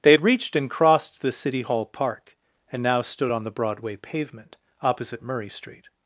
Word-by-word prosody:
They 150 - +11
had 155 0 +10
reached 235 0 +3
and 135 -5 0
crossed 160 -1 +4
the 130 -2 0
City 130 -3 -1
Hall 115 -2 -1
Park, - - -5 0.3
and 125 - -6
now 125 0 +3
stood 125 +1 -2
on 115 -1 -2
the 110 - -7
Broadway 110 0 -4
pavement, 125 - -9 0.2
opposite - - -2
Murray 120 -4 -6
Street. - - -11
125 Hz, 190 wpm, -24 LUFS, 115-150 Hz, 0.3 s, They